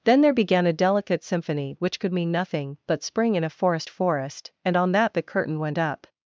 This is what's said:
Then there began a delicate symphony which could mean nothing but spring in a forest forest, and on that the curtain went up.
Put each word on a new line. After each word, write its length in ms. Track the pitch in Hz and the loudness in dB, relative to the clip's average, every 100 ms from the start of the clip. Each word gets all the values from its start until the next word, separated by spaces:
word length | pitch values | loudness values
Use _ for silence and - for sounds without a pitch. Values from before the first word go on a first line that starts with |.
Then 180 | - 262 | 4 6
there 120 | 294 | 6
began 320 | 247 190 180 | 4 2 4
a 80 | 175 | 2
delicate 500 | 160 185 202 - 170 | 2 2 0 -2 -4
symphony 540 | - 175 - 147 139 139 | -2 -4 -2 -4 -6 -4
which 220 | 180 - | -4 -2
could 120 | - | -2
mean 200 | 180 170 | -2 -2
nothing 460 | 170 185 156 139 143 - | -2 -2 -6 -6 -12 -4
but 160 | 156 | -4
spring 320 | - - 233 | -2 -2 0
in 100 | 190 | 0
a 60 | 160 | -2
forest 400 | - 185 160 - | 0 0 0 -4
forest, 640 | - 185 147 135 - - _ | -4 -2 0 -4 -12 -20 _
and 120 | 185 175 | -2 0
on 160 | 185 | 2
that 240 | 190 226 | 2 0
the 80 | - | -2
curtain 360 | - 196 - 156 | -4 -4 -2 -4
went 200 | 156 147 | -4 -2
up. 280 | 160 135 - _ | -4 -4 -14 _